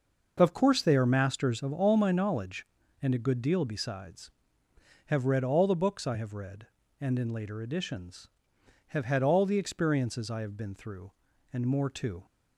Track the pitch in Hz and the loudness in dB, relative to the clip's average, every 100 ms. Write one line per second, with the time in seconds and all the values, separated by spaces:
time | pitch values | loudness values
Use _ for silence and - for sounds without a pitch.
0 | _ _ _ - 175 - 269 262 - 139 | _ _ _ 4 4 6 4 4 4 4
1 | 123 131 135 - 131 113 139 151 202 220 | 4 4 2 0 -2 -2 -6 0 2 4
2 | 202 180 202 139 92 90 - _ _ _ | 2 2 0 -2 -6 -12 -16 _ _ _
3 | 135 127 120 127 131 185 131 104 - 95 | -2 0 0 0 0 0 -2 -4 -8 -8
4 | 90 90 - _ _ _ _ _ _ _ | -14 -18 -20 _ _ _ _ _ _ _
5 | _ 147 127 135 127 151 196 175 190 - | _ 0 2 2 2 2 4 2 0 -2
6 | - 110 110 104 98 101 110 _ _ _ | -4 -4 -6 -10 -12 -14 -20 _ _ _
7 | 139 127 117 113 104 107 113 175 180 104 | -2 0 -2 -4 -6 -8 -6 -6 -6 -8
8 | 90 - - _ _ _ _ _ _ 156 | -10 -18 -20 _ _ _ _ _ _ -6
9 | 117 135 135 180 196 202 - - 160 147 | -2 2 4 4 2 0 -2 -2 0 2
10 | 123 - 110 113 107 104 107 95 110 95 | 0 -4 -6 -6 -8 -8 -10 -10 -12 -12
11 | 95 _ _ _ _ 123 123 139 139 - | -16 _ _ _ _ -2 0 0 -2 -4
12 | 123 87 - _ _ | -6 -6 -14 _ _